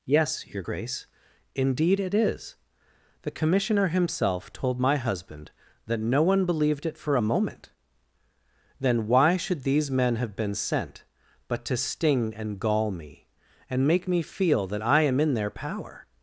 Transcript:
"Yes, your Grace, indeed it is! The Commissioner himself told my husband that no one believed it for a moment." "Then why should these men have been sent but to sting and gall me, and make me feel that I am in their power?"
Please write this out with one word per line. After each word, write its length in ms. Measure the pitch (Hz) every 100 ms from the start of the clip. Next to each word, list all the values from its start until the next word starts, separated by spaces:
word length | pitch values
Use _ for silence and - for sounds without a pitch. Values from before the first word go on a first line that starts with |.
"Yes, 420 | - 147 147 - -
your 160 | 101
Grace, 460 | 92 87 120 - - _ _ _ _
indeed 440 | - 135 127 165 190
it 160 | 185
is! 400 | 202 208 80 - - _ _ _ _ _ _
The 100 | 147
Commissioner 560 | - 156 190 - 208 190
himself 640 | 180 175 - 107 92 -
told 260 | - 131 123
my 160 | 131
husband 560 | 143 120 92 - 76 76 _ _ _ -
that 120 | 113
no 240 | 110 135
one 220 | 170 196
believed 400 | 180 160 151 147
it 120 | 160 -
for 200 | -
a 60 | 135
moment." 500 | 107 143 214 - - _ _ _ _ _ _ _ _ _ _ _
"Then 280 | 131 120 107
why 300 | 123 151 180
should 240 | - 160
these 280 | 131 143 143
men 260 | 131 123 117
have 200 | 120 95
been 180 | 107
sent 500 | 101 - 143 76 - _ _ _ _ _
but 160 | 120
to 140 | - 123
sting 560 | - - 160 135 110
and 260 | 104 107 98
gall 300 | 110 107 110
me, 360 | 90 76 - _ _ _ _ _
and 180 | 127 135
make 220 | 175 180
me 160 | 175
feel 420 | 160 - 185 123 95
that 160 | 104
I 200 | 110 147
am 180 | 151 131
in 140 | 156
their 180 | 117 104
power?" 560 | - 147 208 95 - - _